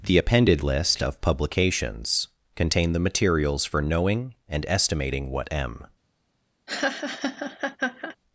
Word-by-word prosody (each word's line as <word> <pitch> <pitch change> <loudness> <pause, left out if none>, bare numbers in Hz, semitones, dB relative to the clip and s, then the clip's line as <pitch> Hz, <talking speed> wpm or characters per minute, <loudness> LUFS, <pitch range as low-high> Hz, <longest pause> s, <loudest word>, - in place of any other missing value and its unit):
The 90 - +4
appended 90 -5 +5
list 70 -1 +3
of - - -4
publications 90 +5 +1 0.3
contain 85 0 +1
the 85 - 0
materials 85 -6 +2
for 75 - -1
knowing 100 - -1
and 75 -4 -4
estimating 70 -8 +1
what 70 0 -6
M. - - -6
85 Hz, 100 wpm, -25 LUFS, 75-95 Hz, 0.3 s, appended